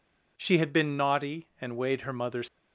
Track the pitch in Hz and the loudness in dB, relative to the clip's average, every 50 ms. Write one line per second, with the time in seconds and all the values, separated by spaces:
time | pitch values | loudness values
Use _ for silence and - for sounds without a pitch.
0 | _ _ _ _ _ _ _ - - - 185 160 160 147 143 165 151 147 143 143 | _ _ _ _ _ _ _ -8 2 2 4 4 4 4 4 2 2 2 0 0
1 | 143 139 139 143 147 143 151 165 160 _ _ _ 135 123 117 117 127 131 135 131 | 2 2 2 0 0 -4 -8 -10 -12 _ _ _ -8 -6 -4 -2 0 0 -2 -2
2 | - 135 131 120 120 123 120 120 120 - _ _ _ _ | -2 -8 -6 -4 -4 -4 -4 -4 -6 -6 _ _ _ _